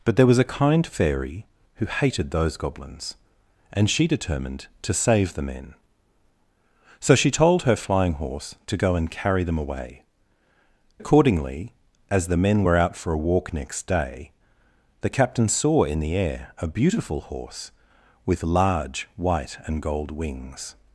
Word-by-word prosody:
But 115 - +1
there 130 -1 +8
was 125 0 +7
a 140 +3 +3
kind 165 +1 +4
fairy 75 - -2 0.3
who 110 - -3
hated 125 - -1
those 80 -2 -1
Goblins; - - -9 0.5
and 105 +1 +2
she 110 +11 +3
determined 65 - -4
to - - -2
save 100 -8 +3
the 75 - -5
men. 65 -1 -11 1.2
So - - +6
she 145 - +4
told 165 +6 +5
her 115 -7 +4
flying 95 -4 0
horse 75 -2 -8
to - - -3
go 90 -2 +2
and 80 -1 -2
carry 95 0 0
them 85 -2 -2
away. 70 -3 -8 0.9
Accordingly, 100 - +2 0.4
as 95 -3 +1
the 90 -1 -1
men 100 +3 +3
were 85 -2 +4
out 85 +1 +2
for 85 - -5
a 75 -1 -2
walk 90 +2 0
next 75 -6 -7
day, - - -3 0.7
the - - -1
captain 115 -2 +2
saw 150 +7 +4
in 75 +1 -3
the 80 +3 -3
air 80 -11 -3
a 85 - -5
beautiful 80 - -1
horse 65 -1 -11 0.5
with 90 -2 -1
large 85 -6 0
white 85 -6 -2
and 80 -1 -5
gold 75 0 -5
wings. 65 -5 -9
85 Hz, 160 wpm, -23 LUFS, 75-105 Hz, 1.2 s, there